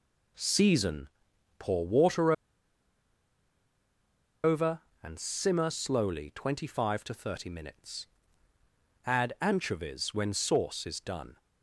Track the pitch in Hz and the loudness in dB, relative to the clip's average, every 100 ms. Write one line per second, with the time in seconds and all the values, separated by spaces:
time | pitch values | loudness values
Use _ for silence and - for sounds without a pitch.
0 | _ _ _ - - - 202 156 95 76 | _ _ _ -6 0 4 6 6 2 -2
1 | 71 _ _ _ _ _ - 90 85 117 | -10 _ _ _ _ _ -2 0 4 4
2 | 175 - 160 156 _ _ _ _ _ _ | 4 4 2 0 _ _ _ _ _ _
3 | _ _ _ _ _ _ _ _ _ _ | _ _ _ _ _ _ _ _ _ _
4 | _ _ _ _ 160 156 160 165 _ _ | _ _ _ _ 2 2 0 -2 _ _
5 | - 80 - - 196 175 160 - - 127 | -14 -10 -8 -2 2 2 0 -2 0 2
6 | 104 78 73 - 131 143 147 - 110 104 | 2 -2 -8 -6 -4 -4 -4 -2 0 0
7 | - - 110 85 - 85 73 - - - | -4 -8 -6 -6 -8 -10 -12 -14 -14 -14
8 | - _ _ _ _ _ _ _ _ _ | -14 _ _ _ _ _ _ _ _ _
9 | - 123 123 - 196 190 - 90 78 67 | 0 0 0 -2 0 0 -2 -4 -6 -6
10 | - 104 104 101 - 151 90 - 87 - | -6 -2 -2 -2 2 2 2 -6 -8 -8
11 | - 87 64 - _ _ | -8 -8 -10 -18 _ _